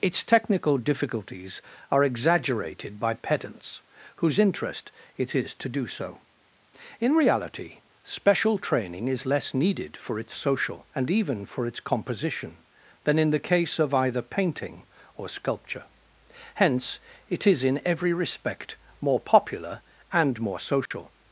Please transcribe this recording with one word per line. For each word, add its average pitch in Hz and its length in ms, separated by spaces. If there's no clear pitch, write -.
Its 185 220
technical 185 560
difficulties 110 800
are 139 120
exaggerated 123 960
by 113 140
pedants, - 720
whose 165 240
interest 185 520
it 127 200
is 131 180
to - 160
do 127 160
so; 90 360
in 247 120
reality, 120 680
special - 540
training 101 500
is 131 200
less 139 260
needed 135 420
for - 220
its 113 180
social, 127 600
and 131 140
even 151 380
for - 180
its 117 160
composition, 110 760
than 151 140
in 156 120
the 147 180
case 175 300
of 143 160
either 131 260
painting 107 640
or 98 160
sculpture. - 560
Hence 131 440
it - 200
is 135 180
in 135 220
every 175 260
respect - 640
more 139 200
popular - 600
and 143 280
more 98 220
social. 127 500